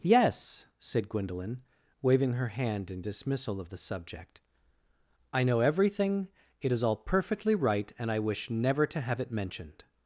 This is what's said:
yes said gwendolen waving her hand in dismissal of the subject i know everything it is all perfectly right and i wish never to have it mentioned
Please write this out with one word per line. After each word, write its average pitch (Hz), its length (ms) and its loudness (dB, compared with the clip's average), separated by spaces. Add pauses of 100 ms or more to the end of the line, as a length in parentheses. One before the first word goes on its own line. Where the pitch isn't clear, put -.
yes 202 640 2 (140)
said 107 300 -2
gwendolen 98 520 -4 (400)
waving 131 320 4
her 123 140 -2
hand 104 420 -4
in 92 120 -8
dismissal 107 600 -4
of 87 100 -12
the 95 80 -12
subject - 640 -10 (920)
i 131 100 2
know 123 180 4
everything 196 680 2 (320)
it 131 100 0
is 117 120 2
all 107 140 2
perfectly 208 580 0
right 107 440 2
and 113 120 -2
i 110 80 0
wish 107 320 -2
never 131 360 2
to 151 140 -6
have 123 200 -4
it 123 100 -6
mentioned 92 540 -6 (200)